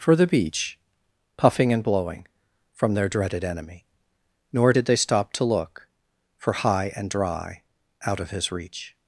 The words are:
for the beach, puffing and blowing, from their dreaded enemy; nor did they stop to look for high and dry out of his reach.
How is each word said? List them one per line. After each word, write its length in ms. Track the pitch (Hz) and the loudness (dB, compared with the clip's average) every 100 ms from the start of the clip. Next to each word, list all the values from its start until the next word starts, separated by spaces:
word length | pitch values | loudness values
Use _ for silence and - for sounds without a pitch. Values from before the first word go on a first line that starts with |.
for 140 | - | 4
the 100 | 165 | 4
beach, 540 | 175 143 80 - - - _ _ _ _ _ - | 4 2 0 -4 -8 -12 _ _ _ _ _ 4
puffing 340 | 131 - 127 | 4 4 0
and 120 | 113 | 2
blowing, 420 | 110 98 87 - - _ _ _ _ | 0 0 -2 -8 -16 _ _ _ _
from 220 | - 110 | -4 0
their 140 | 101 98 | 0 0
dreaded 340 | 107 98 90 | -2 -2 -4
enemy; 420 | 90 85 78 87 _ _ _ _ _ _ _ | -6 -8 -12 -18 _ _ _ _ _ _ _
nor 200 | 123 123 | 4 4
did 140 | 127 | 4
they 160 | 120 117 | 2 0
stop 320 | - 110 101 | 2 0 0
to 120 | - | -2
look 440 | 120 104 80 - _ _ _ _ _ _ | 0 0 -2 -12 _ _ _ _ _ _
for 160 | - | -4
high 400 | 104 120 95 98 104 | 0 0 0 -2 -6
and 120 | 98 | -6
dry 540 | 101 95 82 87 - _ _ _ _ | -2 -2 -4 -8 -14 _ _ _ _
out 140 | - 98 | -6 -4
of 140 | 87 | -6
his 180 | 98 - | -6 -6
reach. 460 | 90 82 - - _ | -8 -10 -16 -18 _